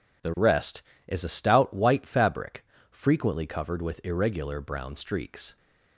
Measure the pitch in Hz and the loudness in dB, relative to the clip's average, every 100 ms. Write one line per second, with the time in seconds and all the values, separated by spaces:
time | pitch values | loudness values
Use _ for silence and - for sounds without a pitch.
0 | _ _ 82 82 107 73 - - _ _ | _ _ -6 2 4 4 0 -8 _ _
1 | - 92 90 - 107 120 135 98 113 139 | -6 -4 -2 -2 4 6 4 2 2 2
2 | - 127 107 - - - _ _ _ - | 0 2 2 0 -12 -16 _ _ _ -2
3 | 135 156 110 78 80 - 78 87 82 80 | 0 2 0 -2 -4 -6 -4 -4 -4 -6
4 | 90 87 107 90 71 73 71 71 65 67 | -4 0 0 -2 -6 -8 -6 -8 -8 -8
5 | - 98 62 - - - _ _ _ | -4 -4 -4 -8 -10 -12 _ _ _